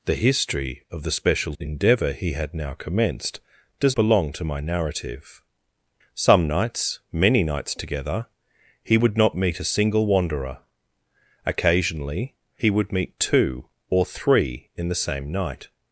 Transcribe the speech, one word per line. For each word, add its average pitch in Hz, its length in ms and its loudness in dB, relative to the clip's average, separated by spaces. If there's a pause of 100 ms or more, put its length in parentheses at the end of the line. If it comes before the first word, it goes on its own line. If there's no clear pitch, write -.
The 82 100 0
history 69 720 -2
of 78 140 -8
the 78 80 -2
special 78 480 0
endeavour 78 540 0
he 85 200 -4
had 76 200 -6
now 76 200 -6
commenced 85 680 -4 (400)
does 135 160 2
belong 107 380 2
to - 100 -8
my 73 160 -4
narrative. 76 840 -6 (720)
Some 92 340 4
nights, 90 520 -4 (120)
many 95 320 4
nights 73 300 -4
together, 76 540 -4 (560)
he 113 140 4
would 110 200 4
not 107 200 4
meet 90 240 0
a 85 40 -6
single 107 420 2
wanderer; 78 520 0 (880)
occasionally 85 880 0 (220)
he 110 140 2
would 101 220 0
meet 92 280 -2
two 73 460 0 (240)
or 92 140 4
three 87 720 0
in 87 120 -4
the 87 80 -2
same 71 340 -4
night. 87 380 -6 (240)